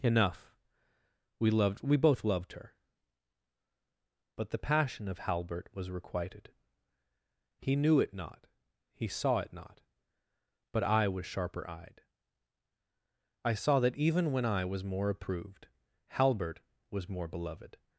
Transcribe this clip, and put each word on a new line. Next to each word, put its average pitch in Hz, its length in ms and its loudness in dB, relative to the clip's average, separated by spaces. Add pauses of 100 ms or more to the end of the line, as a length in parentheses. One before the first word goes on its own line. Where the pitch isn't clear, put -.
Enough, 113 540 2 (840)
we 110 100 4
loved 104 320 4
we 143 140 2
both 139 280 4
loved 95 300 0
her! - 220 -16 (1600)
But 110 140 -6
the - 80 -2
passion 143 500 0
of 92 120 -4
Halbert 87 540 -4
was 92 160 -6
requited. 90 640 -6 (1080)
He 135 140 0
knew 147 240 4
it - 140 0
not, - 340 -12 (440)
he - 160 -4
saw 123 320 0
it - 140 -8
not - 280 -14 (920)
but 107 120 0
I 107 240 4
was 92 180 -2
sharper - 460 -4
eyed. 82 320 -14 (1400)
I 117 100 0
saw 139 260 2
that 123 160 2
even 160 360 2
when 127 140 0
I 95 200 2
was 92 180 -2
more 98 260 0
approved, - 580 -6 (400)
Halbert 104 540 0 (280)
was 95 200 -4
more 90 180 -4
beloved. 85 500 -8 (220)